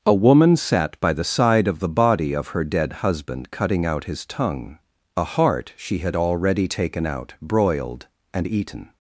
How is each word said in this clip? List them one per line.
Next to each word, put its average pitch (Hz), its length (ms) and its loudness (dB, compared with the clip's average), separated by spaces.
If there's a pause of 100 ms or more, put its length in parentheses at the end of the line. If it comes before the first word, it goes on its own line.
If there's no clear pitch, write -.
A 107 100 6
woman 143 440 8
sat - 420 -2
by 82 140 0
the 76 100 -2
side 113 440 2
of 85 120 -2
the 92 100 -2
body 82 440 2
of 71 160 -6
her 85 140 -4
dead 78 300 -2
husband 73 580 -6
cutting 92 340 -2
out 78 200 -4
his - 200 -8
tongue; 73 540 -8 (360)
a 87 80 -2
heart 98 540 -2
she - 220 -6
had 82 160 -4
already 87 520 0
taken 85 400 -4
out, 69 380 -8
broiled, 76 640 -2 (260)
and 87 140 -2
eaten. - 460 -2 (140)